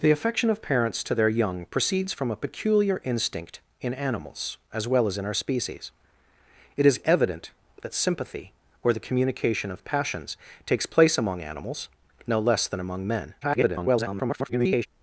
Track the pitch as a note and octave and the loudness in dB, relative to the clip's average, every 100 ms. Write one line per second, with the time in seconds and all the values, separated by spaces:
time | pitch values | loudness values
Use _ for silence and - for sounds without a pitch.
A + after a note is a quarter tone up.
0 | D#3 D3+ A3+ A3+ A3+ A3 - C3 A#2 - | 4 2 0 0 0 0 0 2 2 -2
1 | - A2+ A2 A2+ G#2 F2+ F2 C3+ - F#3+ | -2 2 2 2 0 -2 -4 -2 0 0
2 | F#3+ - B2+ G#2+ - - G#3+ G#3 G3+ F#3 | -2 -4 -4 -4 -6 -4 0 2 2 -2
3 | C3 A#2+ - F2 E2+ - _ _ B2 B2+ | -2 -2 -2 -6 -10 -18 _ _ -6 -4
4 | C#3 A2+ D2 - - - _ A2 A2 B2+ | -4 -4 -6 -10 -10 -10 _ -6 2 2
5 | A2 F#2 G2+ G2+ - B2+ - C2+ - _ | 2 0 -4 -4 -2 -2 -4 -8 -14 _
6 | _ _ _ _ _ - - - C#3+ B2+ | _ _ _ _ _ -20 -12 4 4 6
7 | - E3+ A2+ E2+ - _ _ - A2 - | 2 4 2 0 -10 _ _ -14 -8 -2
8 | - F3 A#2+ D2 - _ _ _ A#2+ A2+ | -2 -2 -4 -8 -12 _ _ _ 0 0
9 | - B2+ C3 - A#2 A2 G2+ F#2 - C#3+ | 0 2 2 2 0 0 -4 -8 -4 -2
10 | - F2 C#2+ - - - - B2 - - | -2 -6 -8 -14 -16 -20 -2 0 2 6
11 | D#3+ D3+ G#2 F2+ D#2 D2 F#2+ D3 - _ | 6 6 0 -2 -6 -8 -8 -10 -12 _
12 | _ _ - A2 A2 G#2+ - F#2+ F#2 F#2 | _ _ 0 2 4 2 0 -4 -4 -4
13 | G2 A2+ D2+ - D3 C3+ A#2+ F2 A2+ A#2+ | -2 -4 -4 -6 -2 2 2 2 2 2
14 | A2 G2 B2 - - B2+ A#2+ B2 - _ | 0 -2 -4 -4 -4 0 2 0 -2 _